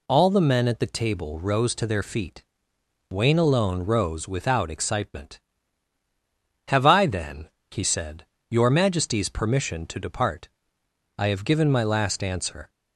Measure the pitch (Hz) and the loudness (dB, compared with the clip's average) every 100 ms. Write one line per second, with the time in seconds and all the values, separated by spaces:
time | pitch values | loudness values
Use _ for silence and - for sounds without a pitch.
0 | - 131 185 196 151 123 120 117 120 - | 2 2 4 4 4 4 2 0 -4 -2
1 | 113 98 76 78 95 104 120 - 110 104 | -2 -2 -4 -4 -2 0 0 -2 -2 -2
2 | - 120 92 - _ _ _ _ _ _ | -2 -6 -6 -12 _ _ _ _ _ _
3 | _ 95 123 165 160 127 101 90 90 117 | _ 0 2 4 4 2 2 -2 0 0
4 | 90 80 - 92 131 127 82 80 - 107 | 0 -4 -6 -4 0 -2 -2 -6 -4 -4
5 | - - 73 - _ _ _ _ _ _ | -6 -12 -16 -20 _ _ _ _ _ _
6 | _ _ _ _ _ _ - 135 135 185 | _ _ _ _ _ _ -2 4 6 4
7 | 190 95 76 73 78 _ _ - 90 95 | 2 -2 -8 -12 -16 _ _ -6 -4 -4
8 | 78 78 _ _ _ 113 120 151 196 170 | -6 -12 _ _ _ 2 4 4 2 0
9 | - 107 92 - 110 135 - 82 82 98 | -2 -2 -2 -2 0 0 -2 -8 -8 -8
10 | 90 - 123 76 - _ _ _ _ _ | -8 -2 -2 -2 -16 _ _ _ _ _
11 | _ - 104 98 104 156 151 131 107 107 | _ -4 -2 0 0 2 4 2 2 0
12 | 101 - 98 92 - - - _ _ | 0 -2 -4 -4 -6 -10 -20 _ _